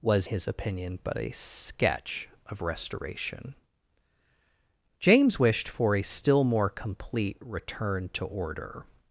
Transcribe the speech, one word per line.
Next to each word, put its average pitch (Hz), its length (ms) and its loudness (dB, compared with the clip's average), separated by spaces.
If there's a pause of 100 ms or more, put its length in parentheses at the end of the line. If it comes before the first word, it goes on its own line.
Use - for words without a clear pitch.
was, 104 260 4
his - 220 -2
opinion, 92 560 -6
but - 140 -4
a - 160 -4
sketch - 960 0 (180)
of 104 160 -10
restoration. - 920 -8 (1400)
James 254 400 6
wished 117 300 4
for 104 260 2
a 98 80 2
still 139 420 4
more 110 260 2
complete - 720 -6
return 98 720 -6
to - 120 -4
order. 95 600 -8 (240)